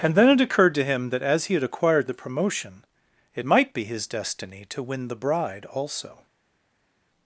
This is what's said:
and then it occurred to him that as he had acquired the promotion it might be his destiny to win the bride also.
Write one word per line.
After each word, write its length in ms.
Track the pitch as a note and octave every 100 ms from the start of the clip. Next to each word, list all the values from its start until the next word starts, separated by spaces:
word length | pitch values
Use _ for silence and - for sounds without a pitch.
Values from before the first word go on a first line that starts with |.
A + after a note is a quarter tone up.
and 140 | D#3+
then 140 | D#3 B3
it 120 | C4+
occurred 320 | B3+ - F3+
to 80 | D3
him 280 | C3+ C3 B2
that 100 | B2+
as 240 | C#3 D#3+
he 80 | -
had 100 | F3
acquired 440 | C3 - E3 D#3 C3
the 60 |
promotion 720 | B2 C3 C3 G3 - G#2 F#2 _ _ _ _ _
it 100 | -
might 300 | A#2+ G#3 C4+
be 100 | C#3
his 240 | G#2+ A2+ -
destiny 580 | A2+ G2+ - F#2+ G2 G2+
to 120 | -
win 260 | B2 C3 B2
the 80 | A2+
bride 500 | C3 E3 C#3 G2 -
also. 540 | C3 C#3+ - - - _ _ _ _ _ _ _ _ _ _